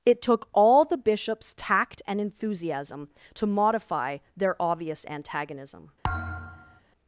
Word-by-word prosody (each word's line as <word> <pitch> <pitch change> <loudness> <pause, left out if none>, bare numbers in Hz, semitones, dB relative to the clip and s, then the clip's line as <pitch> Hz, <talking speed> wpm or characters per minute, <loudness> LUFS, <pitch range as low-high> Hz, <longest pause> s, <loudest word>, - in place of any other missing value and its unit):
It 240 0 +6
took 235 -2 +2
all 230 +8 +9
the 340 +2 -2
bishop's 220 -2 -1
tact - - +1
and 200 0 -3
enthusiasm 170 -9 -5 0.3
to 215 - -1
modify 205 -8 0 0.2
their 190 -1 +1
obvious 170 -2 -2
antagonism. 145 - -9
200 Hz, 110 wpm, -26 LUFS, 150-220 Hz, 0.3 s, all